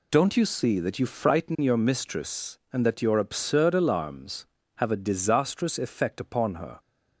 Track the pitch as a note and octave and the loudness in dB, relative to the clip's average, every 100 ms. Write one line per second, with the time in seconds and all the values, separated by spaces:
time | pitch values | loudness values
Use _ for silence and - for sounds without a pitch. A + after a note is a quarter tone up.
0 | _ D3+ F#3+ A#3+ G#3+ - B2 F#2+ E2+ G2 | _ 4 6 4 0 2 2 2 0 -2
1 | B2 - D3 D3+ - D#3+ C#3 A#2 A2+ C3 | -4 2 2 2 0 0 2 2 2 0
2 | - E2 C#2+ - - - _ B2+ A#2 - | -4 -8 -6 -8 -10 -14 _ 0 0 2
3 | A2 G#2+ G2+ - - D3 E3 F3+ E3 F2+ | 2 2 0 -4 0 2 2 2 0 0
4 | D2+ C#2 C#2 - - _ _ - A#2 G#2 | -4 -10 -14 -14 -16 _ _ -4 -2 -2
5 | G2 F#2 F#2+ A#2 C#3 - E3+ - B2+ - | -2 -2 2 0 0 -6 -6 -4 -8 -2
6 | B2 - - B2 A2 F2 D2 - _ _ | -4 -4 -6 -2 -2 -4 -12 -14 _ _
7 | _ _ | _ _